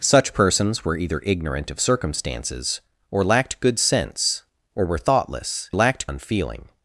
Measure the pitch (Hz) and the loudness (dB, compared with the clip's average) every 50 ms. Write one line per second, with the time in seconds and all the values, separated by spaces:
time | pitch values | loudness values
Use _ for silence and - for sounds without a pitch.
0 | - - - 135 - - - - 104 92 - - 101 104 113 - - 82 82 82 | 4 6 6 6 4 4 0 2 2 4 4 2 0 0 -2 -2 -2 -4 -2 -2
1 | 87 80 80 73 - 101 98 87 78 78 65 71 73 - 71 - - - 127 - | -2 -2 -2 -2 0 0 0 0 0 -4 -4 -4 -4 -6 -6 -2 0 0 0 0
2 | - - - - - - 123 113 - - - 62 - - - - _ _ _ _ | 0 -4 -6 -4 -6 -6 -8 -6 -8 -8 -8 -6 -6 -6 -6 -8 _ _ _ _
3 | _ _ - 101 95 92 110 123 135 - - _ - 127 120 - - - 139 120 | _ _ -2 0 2 4 4 2 2 -2 -6 _ 2 2 2 2 0 2 2 0
4 | 73 - - - - - - - _ _ _ _ _ _ _ - 95 85 85 82 | 0 -4 -6 -4 -2 -2 -2 -4 _ _ _ _ _ _ _ -2 -2 0 -2 0
5 | - - 135 127 - - - 62 - - - - - - - 92 113 127 127 - | 2 2 2 2 2 -2 -10 -10 -8 -8 -8 -10 -8 -4 0 2 2 2 2 -2
6 | - - 69 69 - - 107 101 82 58 55 - - - _ _ | -8 -10 -10 -10 -6 -2 -2 -2 -2 -4 -6 -12 -16 -20 _ _